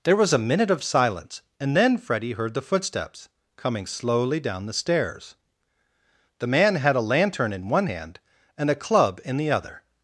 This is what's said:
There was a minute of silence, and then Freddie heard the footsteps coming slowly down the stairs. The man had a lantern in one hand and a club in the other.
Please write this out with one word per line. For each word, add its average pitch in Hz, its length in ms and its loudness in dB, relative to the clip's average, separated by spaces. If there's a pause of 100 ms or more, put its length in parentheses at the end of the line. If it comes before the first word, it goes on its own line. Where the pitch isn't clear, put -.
There 175 120 4
was 202 180 4
a 135 60 4
minute 160 320 2
of 160 120 0
silence, 113 600 0 (160)
and 139 180 0
then 240 220 4
Freddie 117 320 -4
heard 113 240 -4
the 131 60 0
footsteps - 680 -4 (280)
coming 107 280 -4
slowly 123 540 -2
down 101 260 -6
the 110 60 -8
stairs. 135 640 -4 (1000)
The 120 100 -4
man 180 280 4
had 139 200 2
a 123 60 2
lantern 127 500 0
in 95 160 -8
one 175 200 0
hand 82 360 -8 (380)
and 147 120 -2
a 147 60 2
club 147 500 2
in 135 120 -4
the 151 160 0
other. - 320 -4 (180)